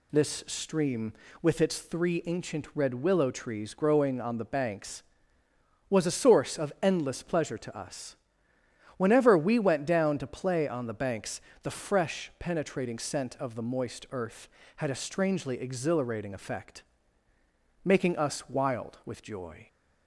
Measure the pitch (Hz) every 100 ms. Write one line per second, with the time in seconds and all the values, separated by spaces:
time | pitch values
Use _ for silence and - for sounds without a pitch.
0 | _ 147 143 - - - - 160 147 117
1 | 110 - - - 170 - 160 - - 165
2 | 175 170 - 175 - 160 - 147 139 123
3 | 156 185 131 120 - 107 107 - 151 151
4 | 143 127 113 117 107 139 123 101 - -
5 | _ _ _ _ _ _ _ _ _ 190
6 | 170 - 269 180 120 - 147 - 196 185
7 | 135 123 - 175 151 110 - 107 87 -
8 | - - _ _ _ _ _ _ - -
9 | 185 247 240 175 165 240 196 151 147 170
10 | 151 147 143 - 185 170 143 123 120 104
11 | 131 110 - - - - 147 - - 196
12 | 160 - - _ 175 165 139 - 123 117
13 | - 147 123 - 135 113 117 127 120 -
14 | - 131 113 - - _ - - 151 127
15 | - - 190 185 135 123 127 127 139 165
16 | 120 110 101 95 - 107 - - _ _
17 | _ _ _ _ _ _ _ _ 175 190
18 | 185 170 147 - - 131 135 117 - -
19 | - 113 - 101 87 78 - _ _ _